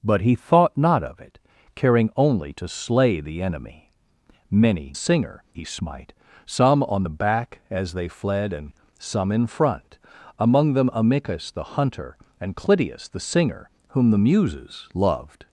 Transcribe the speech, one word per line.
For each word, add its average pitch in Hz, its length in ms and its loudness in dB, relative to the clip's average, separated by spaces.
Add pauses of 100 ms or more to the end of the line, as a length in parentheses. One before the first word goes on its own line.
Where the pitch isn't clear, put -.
But 104 180 0
he 120 140 4
thought - 420 2
not 143 260 2
of - 160 -14
it, - 200 -20 (360)
caring 117 400 2
only 107 380 0
to - 140 -12
slay 117 540 0
the 76 200 -8
enemy. 76 500 -8 (580)
Many 95 460 2
singer - 600 -2
he 82 120 -14
smite, - 480 -12 (320)
some 135 380 4
on 101 220 -2
the 90 80 -2
back 104 500 -4 (100)
as 92 220 -4
they 87 160 -6
fled, 101 440 -4
and 76 200 -10 (260)
some 98 340 -4
in 117 140 0
front; - 520 -4 (400)
among 135 360 4
them 127 200 2
Amycus 113 560 -2
the 82 140 -10
hunter, 120 520 -4 (240)
and 95 160 -6
Clytius - 520 0
the - 120 -10
singer, - 500 -2 (180)
whom 123 220 4
the 107 80 4
Muses 110 760 0
loved. 80 480 -2 (100)